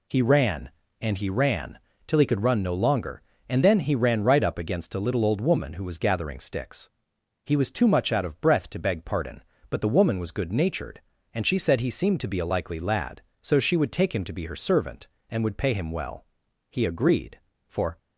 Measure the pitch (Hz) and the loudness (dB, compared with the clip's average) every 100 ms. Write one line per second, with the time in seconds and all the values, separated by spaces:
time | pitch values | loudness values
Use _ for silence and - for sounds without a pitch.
0 | _ 131 120 143 120 76 65 _ _ _ | _ 0 4 4 4 -2 -10 _ _ _
1 | 113 98 98 98 139 92 62 - _ _ | -2 0 -2 0 0 0 -6 -14 _ _
2 | - 156 - 101 117 117 92 90 120 139 | -2 2 4 4 2 2 0 0 2 0
3 | 76 - _ _ - 127 180 214 139 135 | -4 -12 _ _ -4 2 4 4 2 2
4 | 120 113 104 143 98 85 82 87 - 98 | 2 4 4 4 2 -2 -4 -4 -4 -4
5 | 110 127 107 101 127 151 73 85 92 82 | -2 0 0 0 0 0 -2 -8 -8 -2
6 | 110 92 78 62 - 82 - - - _ | 0 0 -2 -8 -8 -8 -10 -14 -16 _
7 | _ _ _ _ - 147 135 - 240 151 | _ _ _ _ -2 0 0 2 4 4
8 | - 107 90 - 160 120 - 92 95 85 | 2 -2 -2 -2 2 2 0 -4 -2 -4
9 | - 95 67 - _ _ - - 107 139 | -4 -4 -4 -10 _ _ -8 -4 2 2
10 | 190 95 85 - 85 110 180 - 58 - | 2 0 -4 -4 -2 0 0 -2 -10 -14
11 | _ _ _ 113 107 185 - 131 123 - | _ _ _ -4 -2 2 4 2 2 0
12 | 196 190 107 90 85 92 - 80 90 107 | 0 0 -2 -2 -2 -2 -4 -6 -2 -2
13 | 65 - _ _ - 143 - 175 147 - | -4 -12 _ _ 0 2 2 0 0 0
14 | 185 110 85 85 82 76 - 175 76 58 | 0 0 -4 -8 -8 -6 0 0 0 -12
15 | - _ _ 113 110 101 135 104 82 82 | -20 _ _ -2 -2 0 -2 -2 -4 -6
16 | 65 - _ _ _ _ _ - 104 85 | -6 -10 _ _ _ _ _ -2 -2 2
17 | 147 120 55 - _ _ _ - 87 82 | 2 2 -2 -18 _ _ _ -4 -4 -6
18 | _ | _